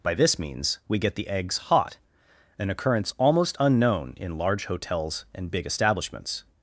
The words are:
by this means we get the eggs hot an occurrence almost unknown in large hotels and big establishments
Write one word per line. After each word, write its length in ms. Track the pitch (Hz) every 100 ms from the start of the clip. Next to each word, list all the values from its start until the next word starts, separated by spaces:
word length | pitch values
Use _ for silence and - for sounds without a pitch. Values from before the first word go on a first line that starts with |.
by 120 | 87
this 240 | 85 147 -
means 400 | 78 64 76 - -
we 100 | 107
get 180 | 104
the 120 | - 95
eggs 420 | 98 92 - -
hot 280 | 160 - - _ _ _ _ _ -
an 140 | 98
occurrence 420 | 92 131 113 101 -
almost 380 | 131 165 175 -
unknown 560 | 139 123 120 92 65 -
in 200 | 90 80
large 300 | 90 101 -
hotels 580 | 90 - 85 78 - -
and 160 | 98 87
big 160 | 92 82
establishments 760 | - 107 101 - 52 - - _ _